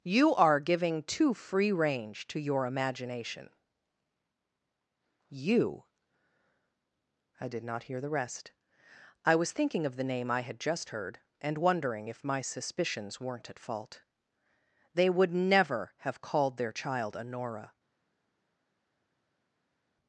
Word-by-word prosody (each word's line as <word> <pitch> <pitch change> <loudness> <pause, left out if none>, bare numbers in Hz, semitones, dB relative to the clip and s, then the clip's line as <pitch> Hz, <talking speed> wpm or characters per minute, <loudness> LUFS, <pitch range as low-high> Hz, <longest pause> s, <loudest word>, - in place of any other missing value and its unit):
"You 245 - +6
are 150 -2 +7
giving 165 0 +1
too 290 - +3
free 195 0 +1
range 135 - 0
to 160 - -5
your 140 -3 0
imagination. 125 -2 -4 1.8
You" 170 - +1 1.6
I 130 - -5
did 115 -1 -7
not 115 0 -6
hear 130 -1 -7
the 145 +2 -5
rest. 145 -5 -4 0.7
I 160 +1 +7
was 170 0 +1
thinking 290 - 0
of 130 -3 -5
the 130 - -2
name 125 -2 -3
I 120 +1 +2
had 120 -2 -11
just 160 +1 -2
heard, - - -8 0.2
and 150 +1 -3
wondering 150 -11 +1
if 115 +6 -11
my 135 -1 -1
suspicions 125 - -4
weren't 125 -2 -8
at - - -17
fault. - - -9 0.9
They 180 +1 +6
would 185 -1 +4
never 185 -3 +4
have - - -6
called 135 -5 +1
their 120 -3 -3
child 125 -8 -4
Honora. 120 -2 -8
140 Hz, 125 wpm, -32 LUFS, 125-170 Hz, 1.8 s, are